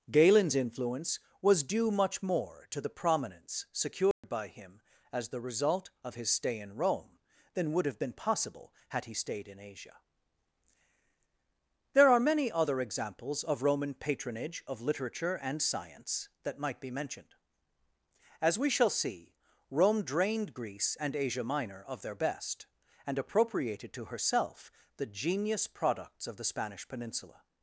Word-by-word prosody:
Galen's 170 0 +8
influence 125 +3 -1 0.2
was 195 -5 +7
due 220 +9 +1
much 200 -1 +1
more 185 -3 -2
to 145 - -3
the - - -3
prominence 135 - -1
secured 195 +2 +1
by 105 - -4
him 95 +3 -18 0.3
as 120 -2 -3
the 125 - -6
result 145 - 0
of 125 -1 -8
his 115 -2 0
stay 115 -3 +2
in 100 -1 -12
Rome 180 +9 -1 0.3
than 165 -5 -1
would 180 +2 +2
have 145 - -2
been 125 - -3
possible - - -2 0.2
had - - -3
he - - -11
stayed 100 0 -3
in 100 0 -16
Asia. 100 -1 -15 1.9
There 280 0 +11
are 245 -2 +8
many 295 -2 +3
other 155 -7 +2
examples 125 +4 -3
of 150 -5 -1
Roman 145 0 +2
patronage 135 +2 -4
of 130 -4 -7
literature 150 +6 -2
and 140 0 -4
science - - -1
that - - -5
might 140 -4 -3
be 130 -1 -9
mentioned. 140 +2 -7 1.0
As 165 +4 +4
we 285 +4 +2
shall 245 -4 +5
see, 85 - -2 0.3
Rome 200 +9 +4
drained 200 +8 0
Greece 105 -6 -1
and 145 -1 -2
Asia 130 -4 -1
Minor 115 -7 -3
of - - -9
their - - -6
best, - - -2 0.4
and 140 -1 -2
appropriated 140 - 0
to - - -7
herself - - 0 0.3
the - - -3
genius 185 - 0
products - - -2
of - - -9
the - - -8
Spanish 105 -2 -3
Peninsula. 120 -3 -7
145 Hz, 150 wpm, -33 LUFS, 120-185 Hz, 1.9 s, There